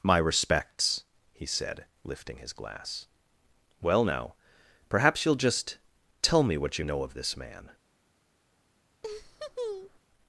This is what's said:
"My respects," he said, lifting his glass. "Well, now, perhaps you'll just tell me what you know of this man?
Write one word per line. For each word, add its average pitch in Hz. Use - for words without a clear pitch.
"My 92
respects," -
he -
said, -
lifting -
his -
glass. -
"Well, 98
now, 64
perhaps 127
you'll 156
just -
tell 160
me 92
what 71
you 80
know 73
of 65
this 64
man? -